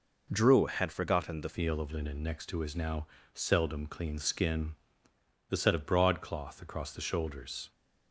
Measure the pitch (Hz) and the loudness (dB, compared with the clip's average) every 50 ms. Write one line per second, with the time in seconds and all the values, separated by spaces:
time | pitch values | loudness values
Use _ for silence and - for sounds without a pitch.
0 | _ _ _ _ _ _ 104 98 110 123 135 113 78 71 - - 95 82 - - | _ _ _ _ _ _ 0 4 8 8 8 8 6 4 0 -2 -2 -2 -2 -4
1 | 90 80 98 87 82 - 82 78 73 - - - 85 82 80 76 78 73 78 78 | 0 2 2 0 0 -2 -6 -6 -6 -6 -4 -2 0 0 0 0 -2 -4 -4 -4
2 | 76 76 71 71 76 82 80 - - - - 82 78 76 76 82 80 80 80 78 | -4 -4 -4 -4 -4 -4 -4 -6 -8 -6 -4 -4 -4 -4 -4 -4 -2 -2 -2 -4
3 | 76 _ - - - _ _ - - - 101 87 82 73 76 73 76 73 - - | -6 _ -14 -20 -20 _ _ -8 2 4 4 4 4 2 -2 -6 -6 -8 -6 -6
4 | 85 78 76 76 - - - - 90 82 80 80 80 78 78 _ _ _ _ _ | -4 -4 -4 -4 -4 -4 -2 0 0 0 0 0 -2 -4 -6 _ _ _ _ _
5 | _ _ _ _ _ _ _ _ _ _ 98 87 - 110 85 78 71 - 92 90 | _ _ _ _ _ _ _ _ _ _ -6 2 4 4 2 2 0 2 4 6
6 | 92 92 90 87 - - 85 76 71 69 - - 87 - - 80 76 - - 80 | 6 4 4 0 -4 -8 -8 -8 -8 -10 -12 -16 -16 -10 -8 -8 -8 -8 -8 -10
7 | 78 - - 85 80 78 69 69 67 65 - - - - _ _ _ _ _ _ | -6 -4 -2 -2 -2 -4 -6 -10 -12 -12 -12 -12 -12 -14 _ _ _ _ _ _
8 | _ _ | _ _